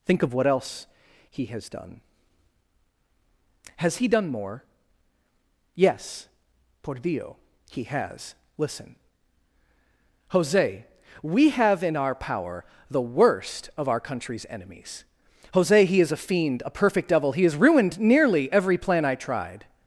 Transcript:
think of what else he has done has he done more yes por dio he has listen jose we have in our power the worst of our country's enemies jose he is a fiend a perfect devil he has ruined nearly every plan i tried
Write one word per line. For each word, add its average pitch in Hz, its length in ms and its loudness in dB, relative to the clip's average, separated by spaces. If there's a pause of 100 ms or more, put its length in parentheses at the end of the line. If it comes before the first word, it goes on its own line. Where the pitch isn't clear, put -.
think 180 180 2
of 131 100 -2
what 127 140 2
else - 400 -2 (420)
he 127 160 -8
has 110 240 -12
done - 320 -14 (1800)
has 170 200 -2
he 240 100 -2
done 202 200 0
more 110 360 -8 (1120)
yes - 520 0 (540)
por 139 140 -8
dio 127 420 -6 (320)
he 123 140 -10
has - 520 -10 (220)
listen - 380 -8 (1300)
jose 147 560 0 (360)
we 233 280 2
have 214 320 2
in 160 140 -2
our 135 180 -2
power 90 520 -8 (240)
the 135 100 0
worst 123 760 0
of 143 120 -4
our 120 120 0
country's 120 500 -10
enemies - 540 -16 (500)
jose 190 320 6
he 185 140 4
is 165 120 2
a 151 40 -2
fiend 156 500 -2
a 139 40 -8
perfect 196 380 0
devil 147 240 2
he 175 120 2
has 156 120 2
ruined 214 420 4
nearly 220 540 4
every 190 240 2
plan 175 280 0
i 135 100 0
tried 101 500 -6 (220)